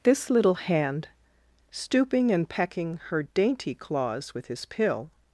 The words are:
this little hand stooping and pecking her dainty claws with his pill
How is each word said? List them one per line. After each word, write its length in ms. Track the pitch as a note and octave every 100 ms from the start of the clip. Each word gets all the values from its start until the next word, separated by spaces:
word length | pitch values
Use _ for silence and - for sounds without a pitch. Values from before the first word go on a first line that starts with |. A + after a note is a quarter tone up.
this 280 | B3 C4+ -
little 240 | A#3+ F#3+
hand 540 | F3+ - D#3+ C#3+ C#3+ - _ _ _ _ _ _
stooping 640 | - - C4 C4 B3+ B3
and 180 | F3+ E3
pecking 500 | - F3 - E3 E3 -
her 140 | D#3+
dainty 520 | D3 - G#3 B3+ -
claws 600 | B2 - D3 B2 A2+ -
with 120 | A#2+ -
his 180 | A#2+
pill 460 | - - G#3+ A2+ D3 _ _